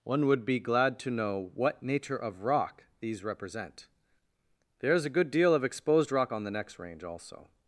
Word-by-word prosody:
One 140 +4 +1
would 140 -5 +3
be 130 -1 +1
glad 125 +2 +2
to 130 - -5
know 100 -5 -3
what - - -1
nature 135 +1 -2
of 110 -6 -8
rock - - -1 0.2
these 110 -3 -6
represent. 105 -1 -9 0.9
There - - +3
is 175 -3 +3
a 150 - -4
good 175 +2 +2
deal 170 +4 +5
of 150 -4 +3
exposed 150 +3 +2
rock 130 -3 +1
on 110 -2 -5
the 100 - -6
next 105 0 -7
range 85 -1 -14
also. 85 0 -13
125 Hz, 195 wpm, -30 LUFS, 105-140 Hz, 0.9 s, deal